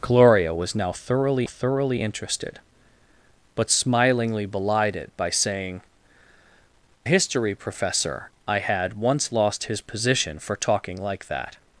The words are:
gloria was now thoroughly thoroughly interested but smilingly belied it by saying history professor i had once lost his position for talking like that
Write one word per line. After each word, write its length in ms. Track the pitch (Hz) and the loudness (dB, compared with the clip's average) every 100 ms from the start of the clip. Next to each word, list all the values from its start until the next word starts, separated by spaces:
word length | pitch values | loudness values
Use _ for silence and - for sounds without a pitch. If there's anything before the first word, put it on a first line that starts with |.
gloria 500 | - 123 123 107 82 | 4 8 8 8 2
was 220 | 82 90 | -2 -4
now 180 | 107 92 | -2 -4
thoroughly 560 | - - 127 135 135 | -6 -2 0 2 0
thoroughly 560 | 120 - 123 135 139 123 | -2 -2 -2 0 0 -2
interested 600 | 113 - - - - - _ _ _ _ _ _ _ _ _ - | -4 -6 -8 -6 -8 -12 _ _ _ _ _ _ _ _ _ -4
but 160 | 113 | 0
smilingly 720 | - 127 120 127 123 113 110 101 | 0 2 4 4 4 0 -2 -4
belied 500 | 98 98 107 107 90 | -2 0 2 0 -2
it 140 | - - | -12 -6
by 140 | 87 | -2
saying 500 | - - 98 95 90 - _ _ _ - _ _ _ _ _ _ _ | 0 -2 -4 -6 -10 -14 _ _ _ -20 _ _ _ _ _ _ _
history 500 | 120 185 - 135 110 | 0 2 2 -2 -2
professor 800 | 98 - - 95 - - 62 - _ - | -4 -10 -4 -2 -2 -4 -6 -12 _ -4
i 120 | 104 | -2
had 340 | - 98 92 | 0 -2 -2
once 400 | 104 117 143 - | -2 0 0 0
lost 320 | 117 104 - - | 2 2 0 -6
his 160 | 107 | -6
position 580 | - 104 120 131 87 76 | -8 -4 0 0 -2 -6
for 160 | - 101 | -8 -4
talking 460 | - 104 - 92 | 0 0 -2 -8
like 260 | 98 98 - | -6 -8 -6
that 300 | 69 - - _ _ | -8 -8 -16 _ _